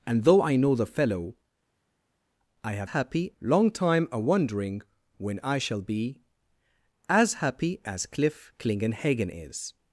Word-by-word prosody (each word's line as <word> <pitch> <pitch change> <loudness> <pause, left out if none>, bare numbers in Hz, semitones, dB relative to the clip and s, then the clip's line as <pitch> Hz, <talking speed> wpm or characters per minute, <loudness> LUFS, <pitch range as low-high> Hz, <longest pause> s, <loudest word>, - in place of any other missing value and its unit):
And 115 -2 0
though 190 +4 +9
I 150 -6 +2
know 135 +1 +4
the 115 -3 0
fellow, 100 - -2 1.3
I 110 - -4
have 100 -2 -7
happy 155 - -3
Long 205 +8 +4
time 165 -5 +2
a 125 - -5
wondering 105 - 0 0.3
when 100 0 -6
I 140 +1 0
shall 120 -5 -2
be 110 +6 -5 0.9
As 225 +2 +5
happy 165 - -3
as 100 -1 -4
Cliff 150 +5 -2
Klingenhagen 110 - -1
is. 80 -5 -10
125 Hz, 140 wpm, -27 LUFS, 105-160 Hz, 1.3 s, though